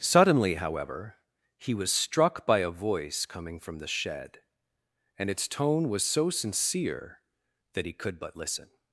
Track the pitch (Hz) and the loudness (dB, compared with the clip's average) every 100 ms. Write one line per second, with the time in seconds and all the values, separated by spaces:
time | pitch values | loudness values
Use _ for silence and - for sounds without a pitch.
0 | - 175 190 147 98 80 85 80 69 67 | 6 8 8 6 4 0 -2 -4 -6 -8
1 | 107 - _ _ _ _ - 107 92 - | -12 -16 _ _ _ _ -4 -2 0 0
2 | - - 165 - - 107 87 85 107 90 | 0 4 2 2 4 4 4 -2 -2 -2
3 | 73 - - 90 82 82 - 80 73 - | -2 -8 -8 -8 -8 -8 -10 -10 -6 -6
4 | 98 71 65 - _ _ _ _ _ _ | -4 -6 -10 -18 _ _ _ _ _ _
5 | _ - 98 95 - - 143 156 160 101 | _ -6 -4 -2 -6 0 2 2 0 0
6 | - 156 170 - 110 92 - 185 147 64 | 0 2 0 0 -4 -2 -2 -2 -2 -4
7 | - - _ _ _ _ _ - 85 - | -10 -20 _ _ _ _ _ -6 -6 -6
8 | 95 85 80 82 80 - 73 _ _ | -8 -6 -12 -8 -6 -6 -10 _ _